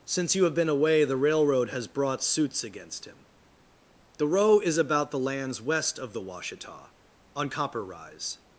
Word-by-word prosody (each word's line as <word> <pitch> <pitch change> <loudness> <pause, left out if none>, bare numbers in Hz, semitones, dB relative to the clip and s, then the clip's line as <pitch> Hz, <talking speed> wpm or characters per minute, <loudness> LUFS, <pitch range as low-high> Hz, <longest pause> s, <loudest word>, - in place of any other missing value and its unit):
Since 180 -1 +1
you 190 - +3
have 170 - +3
been 170 -1 +1
away 155 +1 +4
the 135 -1 -2
railroad 145 -3 +3
has 125 -4 -6
brought 135 +1 -2
suits 150 -4 +1
against - - -11
him. - - -22 0.9
The 150 - 0
row 205 +5 +6
is 165 -5 0
about 150 -2 +1
the 145 - -5
lands 135 -2 -4
west 155 +5 0
of 125 -5 -10
the - - -7
Washita, 90 -2 -12 0.5
on - - -3
Copper - - -4
Rise. - - -10
150 Hz, 175 wpm, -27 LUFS, 130-160 Hz, 0.9 s, row